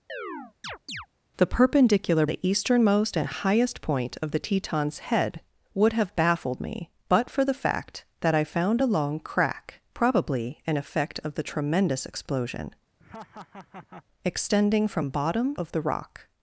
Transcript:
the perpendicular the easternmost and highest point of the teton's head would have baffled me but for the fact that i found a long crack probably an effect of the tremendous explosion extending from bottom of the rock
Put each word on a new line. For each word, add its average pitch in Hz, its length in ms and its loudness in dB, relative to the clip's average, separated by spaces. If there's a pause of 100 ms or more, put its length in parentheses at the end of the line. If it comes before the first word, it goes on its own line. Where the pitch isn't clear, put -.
(1400)
the 180 100 4
perpendicular 214 800 4
the - 140 -4
easternmost 208 760 2
and 151 100 0
highest 220 540 0
point 127 400 -2
of 151 100 -4
the 151 80 -2
teton's 151 600 -2
head 135 420 -2 (340)
would 214 180 4
have 220 220 -2
baffled 165 460 0
me - 300 -8 (180)
but 220 200 4
for 269 160 2
the 269 80 0
fact - 520 -4 (160)
that 156 140 2
i 151 80 4
found 190 380 0
a 269 60 2
long 156 340 0
crack - 600 -2 (120)
probably 147 760 0
an 156 100 0
effect - 460 -4
of 151 120 -6
the 151 80 -4
tremendous 151 600 0
explosion - 680 -6 (1500)
extending 208 640 2
from 147 240 -2
bottom 202 460 -2
of 170 160 -6
the 160 80 -2
rock - 460 -6 (160)